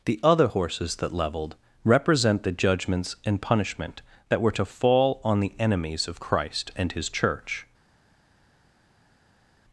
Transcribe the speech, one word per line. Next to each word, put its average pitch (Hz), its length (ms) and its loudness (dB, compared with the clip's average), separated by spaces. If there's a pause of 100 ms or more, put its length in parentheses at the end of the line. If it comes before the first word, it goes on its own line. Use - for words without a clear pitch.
The 120 180 0
other 160 240 6
horses 90 520 -2
that - 160 -4
leveled 78 420 -4 (280)
represent 117 600 4
the 92 100 0
judgments 90 720 0
and 101 160 0
punishment 92 640 -2 (260)
that 101 140 0
were 113 80 4
to 98 140 -2
fall 131 600 2
on 104 160 2
the 98 180 -2
enemies 87 480 -2
of 85 140 -12
Christ - 580 -4
and 90 160 -2
his 80 160 -6
church. - 600 -4 (2000)